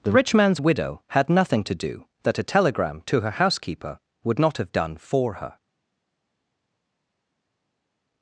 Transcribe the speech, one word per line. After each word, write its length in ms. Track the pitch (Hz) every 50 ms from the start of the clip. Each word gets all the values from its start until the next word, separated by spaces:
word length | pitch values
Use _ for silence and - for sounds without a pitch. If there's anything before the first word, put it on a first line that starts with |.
| _
The 80 | 208
rich 220 | 196 254 262 - -
man's 280 | 214 208 196 185 -
widow 420 | 139 160 156 110 76 69 73 - _ _
had 180 | - 139 139
nothing 360 | - 170 185 185 - 139 107 101
to 100 | - 98
do 320 | 82 - 71 58 64 - _ _ _ _
that 140 | 120 113
a 60 | - 101
telegram 580 | - - 196 190 147 110 - 92 78 73 80 _
to 140 | - 151 123
her 100 | 101 110
housekeeper 680 | 101 - 180 190 - - - - 80 _ - 78 71 - _ _ _ _ _
would 160 | 113 113 107
not 200 | 156 156 - -
have 120 | 101 -
done 260 | - 98 82 80 82
for 380 | 82 - - - 135 127 117 95
her. 200 | - - 65 - _ _ _ _ _ _ _ _ _ _ _ _ _ _ _ _ _ _ _ _ _ _ _ _ _ _ _ _ _ _ _ _ _ _ _ _ _ _ _ _ _ _ _ _ _ _ _ _ _ _ _ _ _